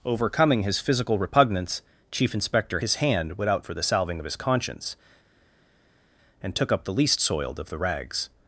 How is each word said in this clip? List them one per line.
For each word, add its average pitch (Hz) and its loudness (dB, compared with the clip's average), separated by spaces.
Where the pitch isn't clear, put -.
Overcoming 120 2
his 101 0
physical 120 0
repugnance, 95 2
Chief 123 0
Inspector 104 0
His 107 0
hand 92 0
without 101 0
for 90 -10
the 85 -4
salving 87 0
of 76 -10
his 76 -6
conscience, - -4
and 95 -6
took - -2
up 104 0
the 98 -4
least 139 2
soiled 71 -2
of - -10
the 80 -8
rags. 76 -4